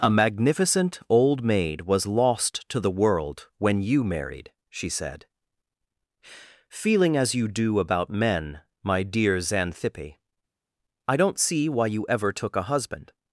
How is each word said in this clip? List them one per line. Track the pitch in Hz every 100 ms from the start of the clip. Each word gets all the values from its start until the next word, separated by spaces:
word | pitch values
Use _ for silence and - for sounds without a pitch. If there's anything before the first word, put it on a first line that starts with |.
"A | 117
magnificent | 107 110 104 127 156 185 190 180 - -
old | 113 135 139
maid | 117 101 85 78
was | 85 98 98
lost | 107 127 117 - - -
to | 131
the | 98
world | 92 107 87 73 73 - _
when | 104 101
you | 98 143
married," | 110 82 67 67 - _ _
she | - 87
said. | - 73 76 - _ _ _ _ _ _ _ _ _ - - - _ _
"Feeling | - 214 214 180
as | 147 127
you | 127 110
do | 104 113 104
about | 82 90 90
men, | 101 113 90 76 73 _ _
my | 98 92
dear | 98 110 107 92
Xanthippe, | 85 101 90 - 120 - 76 - _ _ _ _ _ _ _ _ -
I | 139
don't | 190 -
see | - 160 156
why | 127 113
you | 107 -
ever | 117 101
took | - 104 101
a |
husband." | 92 143 - 73 69 _ _